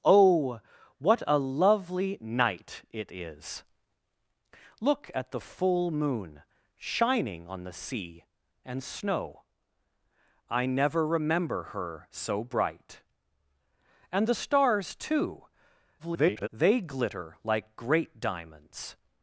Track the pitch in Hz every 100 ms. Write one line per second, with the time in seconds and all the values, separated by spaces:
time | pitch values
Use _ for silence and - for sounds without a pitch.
0 | 151 202 190 170 135 113 _ - - _
1 | 151 226 - 147 135 135 190 214 180 185
2 | 190 196 110 120 117 90 - - _ 110
3 | 104 90 85 76 - - _ _ _ _
4 | _ _ _ _ _ - - _ 233 285
5 | - 131 123 123 - - 185 180 175 151
6 | 147 120 87 73 _ _ _ _ - -
7 | 233 262 123 85 85 92 90 87 - 120
8 | 87 82 _ _ _ _ 131 127 - -
9 | 202 156 80 - _ _ _ _ _ _
10 | _ _ _ _ _ 120 127 131 143 165
11 | 156 165 151 165 165 98 85 104 87 80
12 | - - - 104 123 117 90 80 _ -
13 | _ _ _ _ _ _ _ _ _ _
14 | _ 190 220 240 - 285 269 147 175 -
15 | - 302 127 73 - _ _ _ _ _
16 | 165 165 165 208 - 113 170 247 175 135
17 | 113 95 80 - 107 110 - - 120 160
18 | 160 117 110 87 82 78 76 - - -
19 | _ _